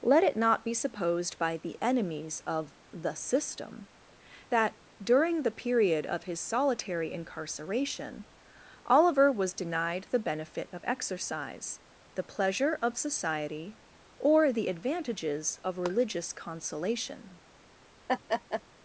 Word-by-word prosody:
Let 290 +7 +7
it - - +4
not 225 +1 +4
be 230 - -1
supposed 185 -8 -1
by 165 -1 0
the 165 +1 -9
enemies 170 -11 -1
of 160 -2 -3 0.2
"the 175 -1 -4
system," 265 +4 -3 0.6
that, 225 -3 +3 0.2
during 305 - +4
the 250 - +2
period 220 -9 +2
of 175 - -3
his 175 -2 -5
solitary 225 - 0
incarceration, 180 - -5 0.6
Oliver 280 +1 +7
was 190 -6 -1
denied 170 +1 -2
the 250 - +1
benefit 155 -6 -5
of 175 - -11
exercise, 220 -7 -4 0.3
the - - -2
pleasure 215 +11 0
of 235 0 0
society, 160 - -2 0.4
or 305 -1 +6
the 225 -3 -1
advantages 185 - -2
of 185 -1 -3
religious 180 0 0
consolation. 170 +7 -5
200 Hz, 115 wpm, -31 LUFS, 170-245 Hz, 0.6 s, Let